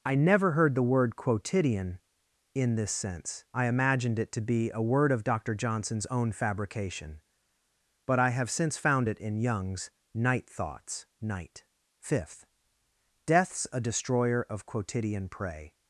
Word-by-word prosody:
I 135 -1 +1
never 190 +5 +6
heard 155 -3 +5
the 130 0 +2
word 125 -2 +3
quotidian 110 - 0 0.6
in 125 -4 +2
this 110 -4 -1
sense, 90 -9 -5
I 125 -1 +1
imagined 125 -2 +2
it 110 - -2
to 120 - -3
be 115 +1 0
a 110 - -4
word 135 +5 +4
of 120 -5 -1
Doctor 110 -2 -1
Johnson's 110 -1 -2
own 120 -2 -1
fabrication; 95 -6 -5 0.9
but 130 -1 +3
I 125 0 +6
have 125 -2 -1
since 155 +3 0
found 130 -5 +3
it 110 - -3
in 105 +1 -5
Young's 95 -6 -2 0.2
Night 120 +2 +1
Thoughts - - -7
(Night 100 -6 -8 0.3
fifth): - - -4 0.8
Death's 175 +3 +4
a 125 - -2
destroyer 120 +1 +1
of 105 -2 -9
quotidian 105 -2 -4
prey. 80 -6 -9
115 Hz, 145 wpm, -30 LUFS, 105-130 Hz, 0.9 s, never